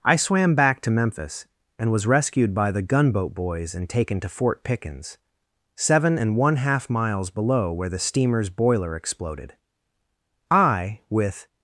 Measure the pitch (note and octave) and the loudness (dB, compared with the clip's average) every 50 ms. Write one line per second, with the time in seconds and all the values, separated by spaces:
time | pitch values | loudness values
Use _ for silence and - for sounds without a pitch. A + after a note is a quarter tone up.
0 | - A#2 E3 D#3+ - - G3 F#3 F#3+ F3 D#3 C#3+ C#3+ C3+ C3 - - A#2 A2 A#2 | 4 4 2 2 2 0 2 4 4 4 4 4 4 2 2 0 -2 0 0 2
1 | A#2 A2+ - - D2+ D2 - - - _ _ _ _ _ _ - A2+ A2+ A2 G#2+ | 0 0 -2 -4 -10 -10 -10 -14 -16 _ _ _ _ _ _ -4 -2 0 0 0
2 | G2 A2+ B2+ D3 D3 - - C3+ A#2+ G#2 F#2 G#2+ G#2 G2+ F#2+ G2+ F#2+ - C3+ C#3 | 2 4 2 2 2 0 2 2 2 2 2 0 0 0 0 -2 -2 0 2 4
3 | D3 C#3 G2+ G2+ F#2 D2+ - F2+ F2+ F2+ E2+ E2 E2+ E2 - F2 F2+ - - A#2+ | 4 4 2 0 -2 -4 -4 -6 -4 -4 -4 -4 -6 -8 -6 -8 -8 -4 -2 -2
4 | A#2 - G#2 F#2 - F#2 - - B2+ A#2+ - _ _ - B2 - - D#2 C#2+ C2+ | -2 0 -2 -4 -4 -6 -6 -2 -2 -2 -2 _ _ -6 -6 -4 -6 -12 -12 -12
5 | D#2 - - _ _ _ _ _ _ _ _ _ _ _ _ - - - D#3 D#3 | -16 -18 -20 _ _ _ _ _ _ _ _ _ _ _ _ -6 0 2 4 4
6 | D3+ E3+ E3 - A#2 G#2+ G#2+ A#2 C3+ D3 D#3 C3+ C3 C#3 C#3 C3 - - A#2+ A2+ | 4 2 0 2 0 0 2 2 2 2 2 2 0 0 -2 -2 -2 -4 -2 -2
7 | A2+ A2 G#2 G2 F#2+ F#2 _ A2 G#2+ A#2 C3 B2 G2+ E2+ E2+ E2+ F2+ F#2 F2+ F#2 | 0 -2 -2 -4 -6 -6 _ -4 -2 0 0 0 0 -2 -4 -4 -4 -4 -4 -6
8 | - - - C#3 C3 B2 A#2 A2+ G#2+ F#2+ F2+ - A2+ B2 A#2+ G#2+ F2+ E2 D#2+ D#2+ | -6 -4 -2 0 0 2 0 0 -2 -4 -2 0 2 2 2 2 0 -4 -6 -8
9 | - - - _ F2+ D#2+ D2+ C#2+ - D2+ - _ _ _ _ _ _ _ _ _ | -8 -10 -10 _ -8 -8 -8 -10 -12 -16 -18 _ _ _ _ _ _ _ _ _
10 | _ _ _ _ _ _ _ _ _ _ E3 G3 F#3+ D3 A2+ F2+ F2+ G2+ A2 - | _ _ _ _ _ _ _ _ _ _ 2 4 4 4 2 0 -2 -6 -8 -12
11 | _ _ A2 A2 G#2 G2 - - - _ _ _ | _ _ 0 0 0 0 -4 -8 -18 _ _ _